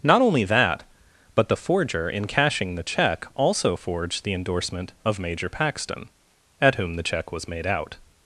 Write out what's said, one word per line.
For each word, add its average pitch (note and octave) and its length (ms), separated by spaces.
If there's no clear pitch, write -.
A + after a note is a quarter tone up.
Not F3 180
only F3 220
that, G2+ 400
but A2+ 120
the G#2 80
forger, A#2 540
in G#2 180
cashing C#3+ 480
the E2+ 80
check, A2+ 420
also C3+ 400
forged F2 480
the G2+ 100
endorsement F2+ 600
of G#2+ 140
Major E2+ 300
Paxton, - 600
at C#3 160
whom F2 200
the E2 80
check - 280
was E2 160
made E2 200
out. F2+ 300